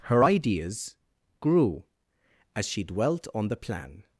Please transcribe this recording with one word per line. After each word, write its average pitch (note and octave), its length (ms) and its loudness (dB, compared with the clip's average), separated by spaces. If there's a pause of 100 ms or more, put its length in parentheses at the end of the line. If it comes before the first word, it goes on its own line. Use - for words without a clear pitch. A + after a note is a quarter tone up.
Her A#2+ 220 6
ideas A#2+ 720 0 (460)
grew C#3+ 440 2 (680)
as G#2 120 -4
she - 160 -4
dwelt A2 500 -2
on G#2+ 160 -2
the A2 80 -2
plan. F2 500 -12 (140)